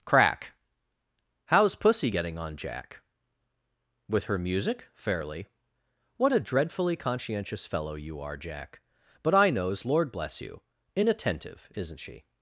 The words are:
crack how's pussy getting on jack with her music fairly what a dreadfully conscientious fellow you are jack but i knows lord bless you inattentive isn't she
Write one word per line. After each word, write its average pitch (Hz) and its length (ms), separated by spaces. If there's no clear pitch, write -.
crack - 500
how's 196 300
pussy 208 340
getting 85 300
on 80 180
jack 65 460
with 104 180
her 101 120
music 95 560
fairly 82 540
what 269 160
a 226 80
dreadfully 165 560
conscientious 110 720
fellow 78 300
you 76 240
are 73 180
jack 71 440
but 208 120
i 196 160
knows 95 340
lord 143 280
bless 76 280
you 50 220
inattentive 208 760
isn't 80 240
she - 280